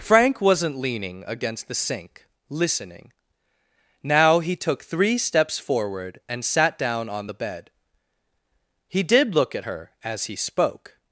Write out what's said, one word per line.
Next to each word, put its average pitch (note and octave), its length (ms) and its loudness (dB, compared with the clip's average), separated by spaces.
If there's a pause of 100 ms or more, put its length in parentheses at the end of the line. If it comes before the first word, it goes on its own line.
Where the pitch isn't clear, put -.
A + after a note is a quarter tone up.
Frank A#3+ 400 4
wasn't E3 380 2
leaning G2+ 480 -6
against A2+ 400 -6
the B2 80 -8
sink, - 500 -8 (240)
listening. C#3 640 -4 (880)
Now D#3 380 6
he E3+ 160 -2
took - 280 -2
three G#3 360 0
steps D#3 400 0
forward G2 680 -4
and A#2+ 160 -8
sat D#3+ 360 0
down A#2 280 -4
on G#2 200 -8
the G#2 80 -10
bed. G2 360 -10 (1160)
He F#3+ 160 -2
did A3+ 320 4
look C#3+ 180 2
at G2 120 -6
her F2 260 -8 (140)
as A2+ 220 -6
he G#2 100 -10
spoke. - 640 -4 (140)